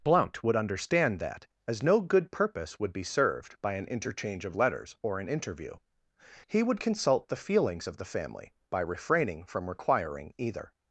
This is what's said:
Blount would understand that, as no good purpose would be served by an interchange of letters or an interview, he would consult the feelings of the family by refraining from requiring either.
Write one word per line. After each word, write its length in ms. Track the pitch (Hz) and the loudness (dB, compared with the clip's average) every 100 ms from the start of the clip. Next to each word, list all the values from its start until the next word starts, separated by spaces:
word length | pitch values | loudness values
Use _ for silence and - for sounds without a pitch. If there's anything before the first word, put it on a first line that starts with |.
Blount 400 | 147 170 120 - | 6 6 4 0
would 120 | 113 | 2
understand 640 | 110 107 95 - 170 147 95 | 2 0 -4 2 4 4 2
that, 260 | 76 - - _ - | -4 -8 -16 _ -6
as 160 | 113 | 0
no 180 | 147 214 | 4 4
good 300 | 175 190 170 | 6 2 2
purpose 480 | - 214 85 80 - | -2 -2 -2 -8 -4
would 120 | 101 | -4
be 120 | 95 | -4
served 520 | 90 - 123 64 - - | -2 2 2 2 -10 -6
by 140 | 104 | -4
an 100 | 98 | -2
interchange 600 | - 120 120 - 107 95 | -4 -4 -4 -6 -6 -6
of 120 | 95 90 | -6 2
letters 400 | 123 67 - - | 2 2 -10 -8
or 180 | 110 95 | -4 -4
an 80 | 95 | -2
interview, 480 | 151 131 80 73 - _ _ _ _ - - | -4 -4 -8 -10 -12 _ _ _ _ -20 -20
he 160 | - 214 | -2 0
would 180 | 240 220 | 2 0
consult 500 | 233 214 - 127 - | 0 2 4 2 0
the 140 | 131 | -8
feelings 440 | - 202 120 85 92 | 2 2 2 -2 -8
of 100 | 78 | -10
the 80 | |
family 480 | 95 104 71 50 50 _ _ | -6 -6 -6 -10 -16 _ _
by 120 | 92 | -2
refraining 640 | 85 87 - 165 120 80 | -2 -4 0 2 2 -6
from 240 | 90 98 90 | -8 -6 -6
requiring 680 | 87 - 127 80 71 76 - | -4 0 2 0 -8 -10 -6
either. 340 | 117 110 - _ _ | -6 -6 -12 _ _